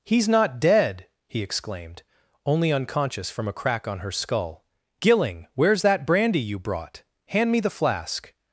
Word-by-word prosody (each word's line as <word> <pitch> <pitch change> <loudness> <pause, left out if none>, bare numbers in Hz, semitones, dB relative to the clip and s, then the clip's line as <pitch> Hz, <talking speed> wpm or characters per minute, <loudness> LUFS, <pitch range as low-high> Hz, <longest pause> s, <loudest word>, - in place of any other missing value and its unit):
"He's 225 0 +2
not 220 - +3
dead!" 100 - +3 0.2
he 115 - -5
exclaimed. 90 -4 -7 0.4
"Only 160 +3 +2
unconscious 135 -6 -2
from 110 -3 -6
a 100 - -4
crack 115 +2 -3
on 100 -2 -5
her 100 +1 -8
skull. - - -4 0.3
Gilling! 115 - +3
where's 185 +9 +4
that 195 -8 +3
brandy 190 +3 +3
you 105 -5 -5
brought? 90 -4 -8 0.2
hand 230 +4 +1
me 235 0 +3
the 210 -2 -1
flask." - - -3
135 Hz, 160 wpm, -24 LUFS, -, 0.4 s, where's